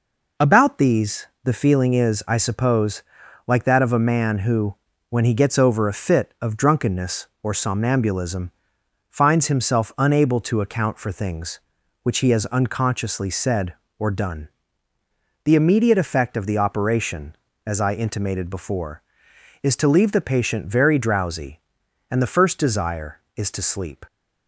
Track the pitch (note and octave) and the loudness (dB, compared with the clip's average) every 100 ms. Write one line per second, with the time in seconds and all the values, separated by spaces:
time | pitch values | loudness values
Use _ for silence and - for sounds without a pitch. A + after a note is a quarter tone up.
0 | _ _ _ _ C#3+ G#3 C#4+ - C3+ A2+ | _ _ _ _ 4 6 4 2 2 2
1 | G#2+ - - _ B2+ A#2 C#3+ C#3 B2+ B2 | 0 -6 -12 _ -4 0 4 4 4 2
2 | A#2 G#2 - A#2 - A2 B2+ A2+ G#2+ - | 2 0 -2 -2 -2 0 2 2 0 -4
3 | _ _ - - - A#2+ B2+ C3 B2+ A#2 | _ _ -20 -16 -2 0 4 2 4 2
4 | A#2 A#2+ A2 G#2+ A2 A2+ G#2 - _ _ | 2 0 0 -2 0 0 -2 -6 _ _
5 | _ A#2+ A#2 A#2 C#3 - C3 A2 G#2 G2+ | _ 0 2 2 2 4 2 4 -2 -2
6 | - E3 - _ A#2 G#2+ C#3 D#3 A2 F#2 | 0 0 0 _ -8 0 2 2 0 -2
7 | F2+ - - _ G#2+ G2+ G#2+ G2+ A#2 C3 | -4 -8 -12 _ -6 -4 -2 -2 0 0
8 | G#2+ F#2 F2+ F#2 F2+ _ _ _ _ _ | 0 -2 -4 -6 -8 _ _ _ _ _
9 | _ - C#3+ D#3+ D3 C3+ - A#2+ A2 - | _ 0 2 2 2 0 0 0 -2 -2
10 | C#3 D3 C#3+ B2 - A2 G2+ A#2 A2 - | 0 2 2 0 -2 -4 -4 -4 -4 -4
11 | G#2+ F2+ G2 E2 D#2+ - _ _ _ _ | -10 -6 -6 -6 -10 -14 _ _ _ _
12 | B2+ - C3 A2+ G#2 B2 B2 - B2+ A#2+ | -6 0 2 2 0 -2 -2 0 -2 -2
13 | A2 - G2 - C3 A2+ F2+ - _ _ | -6 -6 -6 -4 -2 -2 -4 -8 _ _
14 | G#2+ G2 F#2+ D#2+ D2+ _ _ _ _ _ | -4 -2 -6 -8 -14 _ _ _ _ _
15 | _ _ _ _ - D#3 D#3 G#3+ A#3 G3+ | _ _ _ _ 2 4 4 4 4 2
16 | D#3 C3+ A#2+ A2+ G2 G#2 G2+ G#2+ G#2 A#2 | 2 0 -2 -4 -2 0 0 0 0 0
17 | - E2 D2 - _ _ - G#2 G2+ G#2 | -2 -8 -12 -18 _ _ -6 -2 -2 -2
18 | A#2 A2 G2+ F#2 F2+ F#2 - F#2+ D#2 D2+ | -4 -2 -2 -4 -6 -8 -6 -6 -6 -12
19 | _ _ _ _ - _ C#3 C3+ D3 D#3 | _ _ _ _ -20 _ -4 0 2 4
20 | G#3+ G3+ - C3 A#2 A2 E2 A#2+ D3 D3+ | 2 0 0 -2 -2 -6 -2 0 2 2
21 | A2 G2+ F2+ E2+ C#2+ D2 _ _ _ _ | 0 -2 -2 -6 -12 -16 _ _ _ _
22 | _ B2+ B2 - F#3 - C#3 G#2 E2+ E2+ | _ -2 0 2 0 0 -2 0 -4 -6
23 | D#2 - _ - G2+ - - - F2 C2+ | -10 -16 _ -8 -6 -4 -6 -6 -8 -10
24 | - _ _ _ | -20 _ _ _